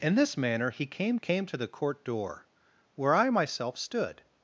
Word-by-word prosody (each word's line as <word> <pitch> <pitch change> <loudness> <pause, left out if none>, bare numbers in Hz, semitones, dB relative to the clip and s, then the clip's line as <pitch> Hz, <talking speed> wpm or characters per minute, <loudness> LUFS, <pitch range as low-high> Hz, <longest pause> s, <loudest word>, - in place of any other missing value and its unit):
In 155 +6 +3
this 285 +2 +4
manner 125 -2 +1
he 145 +4 -4
came 200 - -1
came 190 0 0
to - - -5
the - - -3
court 145 -1 -4
door, 110 -5 -5 0.5
where 140 +1 +3
I 225 +4 +6
myself 135 - 0
stood. - - -3
145 Hz, 190 wpm, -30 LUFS, 125-195 Hz, 0.5 s, I